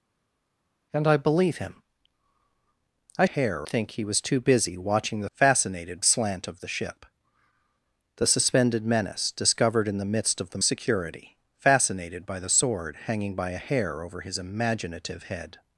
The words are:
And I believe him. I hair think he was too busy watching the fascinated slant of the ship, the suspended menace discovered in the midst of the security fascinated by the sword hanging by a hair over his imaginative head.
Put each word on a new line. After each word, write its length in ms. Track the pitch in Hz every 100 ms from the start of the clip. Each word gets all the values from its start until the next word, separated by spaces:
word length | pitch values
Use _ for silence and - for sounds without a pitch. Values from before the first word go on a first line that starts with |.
| _ _ _ _ _ _ _ _ _
And 140 | 147 156
I 120 | 151
believe 400 | 151 160 185 -
him. 260 | 95 87 _ _ _ _ _ _ _ _ _ _ _ _ _ -
I 80 |
hair 440 | - 151 120 80
think 260 | 76 120 104
he 140 | -
was 140 | 104 101
too 220 | - 135
busy 360 | 131 123 85 90
watching 440 | 95 107 - 110
the 80 | 101
fascinated 680 | - 139 127 101 92 85 90
slant 460 | - - 107 90 -
of 140 | 85
the 60 | 87
ship, 380 | - 87 - - _ _ _ _ _ _ _ _ _ _ -
the 100 | 117
suspended 580 | 131 - 135 123 117
menace 460 | 107 117 90 82 -
discovered 560 | - 101 - 117 110 107
in 120 | 101
the 60 |
midst 360 | 101 110 - -
of 100 | 95
the 80 | 98
security 760 | - 135 - 104 80 - - _ _ _
fascinated 680 | 139 131 - 92 85 90 87
by 140 | 95
the 100 | 92
sword 460 | - 135 98 82 -
hanging 300 | - 110 101
by 180 | 95 92
a 60 | 90
hair 440 | - 139 90 73
over 180 | 87 90
his 180 | 92 95
imaginative 840 | 90 104 117 110 87 85 - 87
head. 360 | - 92 80 - _